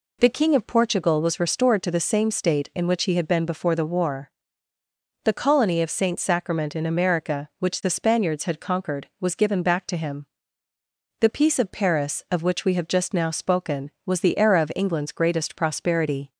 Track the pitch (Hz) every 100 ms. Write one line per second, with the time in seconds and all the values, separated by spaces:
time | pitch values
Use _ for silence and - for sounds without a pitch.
0 | _ _ 240 - 320 277 - 233 233 196
1 | 165 156 165 - 170 - 254 208 - 170
2 | - 214 220 - 175 147 143 - 175 180
3 | - 175 160 170 165 160 180 165 156 175
4 | 165 135 139 _ _ _ _ _ _ _
5 | _ _ - - 277 294 208 165 165 -
6 | 185 175 - 175 - 165 151 160 160 165
7 | 185 165 - 143 151 _ 180 - 185 -
8 | 220 233 185 156 - 151 - 185 175 143
9 | - _ 185 - 208 190 175 175 - 170
10 | 156 143 143 _ _ _ _ _ _ _
11 | _ _ 220 - 302 - 208 - 196 160
12 | 143 - _ 175 175 180 190 180 165 185
13 | 175 175 165 160 - 180 - 139 143 _
14 | - 185 185 - 214 180 156 - 196 160
15 | 147 - 165 165 - - 160 - 180 165
16 | 151 139 139